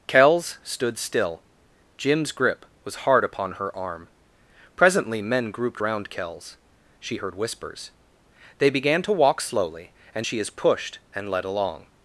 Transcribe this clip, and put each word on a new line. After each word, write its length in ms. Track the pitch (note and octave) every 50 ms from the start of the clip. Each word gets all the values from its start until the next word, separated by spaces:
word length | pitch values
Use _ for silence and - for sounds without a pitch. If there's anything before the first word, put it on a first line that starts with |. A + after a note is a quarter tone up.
| _
Kells 520 | - - C3 C3+ D3 E3+ F3 E3+ - - - -
stood 340 | - - - C3 A#2+ A#2
still. 460 | - - - - A#2+ G2+ E2+ E2 - _ _ _ _ _ _ _ _ _ _ _
Jim's 340 | - - C3+ D3 D#3+ D#3 C3+
grip 340 | - - B2+ A#2 - - - _ _ _ _
was 220 | G2+ - - -
hard 180 | C#3 C3+ A#2 G2+
upon 300 | G2 - - G2 F#2 F2+
her 220 | - G2 G2 -
arm. 340 | F#2+ F#2 F#2 E2+ E2 E2+ - _ _ _ _ _ _ _ _ _ - - - _
Presently 460 | - E3+ F#3+ F#3 F3 - A2 A2+ A2
men 300 | G2+ G#2+ B2 B2+ A#2+ G#2+
grouped 300 | G2 - A#2+ A#2+ - -
round 300 | G#2+ G#2+ A2 G#2+ G2 -
Kells. 480 | - - F#2 E2+ E2+ D#2+ - - - _ _ _ _ _ _ _ _ _
She 180 | - - A#2+
heard 180 | G2 G#2 F#2+ F2
whispers. 560 | F#2+ A2 A2+ - - - D#2 - - - - _ _ _ _ _ _ _ _ _ _ - - - _
They 100 | - C#3+
began 340 | C3+ C#3+ - C#3 D3+ F3
to 100 | F3+ -
walk 280 | G#3+ F3 C#3+ C3+ - -
slowly, 520 | - - - G#2+ F#2 D#2+ D#2+ E2 F2 - _ _ - - _
and 120 | A2 A#2
she 160 | - - A2
is 100 | G2+ -
pushed 500 | - - - E3 A#2+ - - - - - _ _ -
and 160 | G2+ G2+ G2+
led 140 | F#2+ F#2 F2+
along. 440 | F#2+ G2 G#2 G2 F#2 D#2+ - - _ _ _